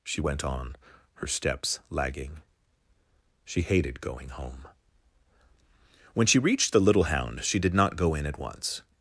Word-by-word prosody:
She - - -4
went 75 -2 -3
on, 65 -2 -7 0.4
her - - -10
steps - - -1
lagging. 70 +4 -6 1.0
She 90 - -3
hated 85 -10 0
going 65 +1 -10
home. 65 +1 -13 1.5
When 115 -1 +3
she 120 +5 +8
reached 270 - +3
the - - +8
little 105 -1 +5
hound 70 -7 -3
she 100 - +1
did 95 -1 +1
not 100 +1 +3
go 85 -3 +1
in 75 -1 -5
at 75 0 -7
once. - - -6
75 Hz, 155 wpm, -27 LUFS, 65-95 Hz, 1.5 s, she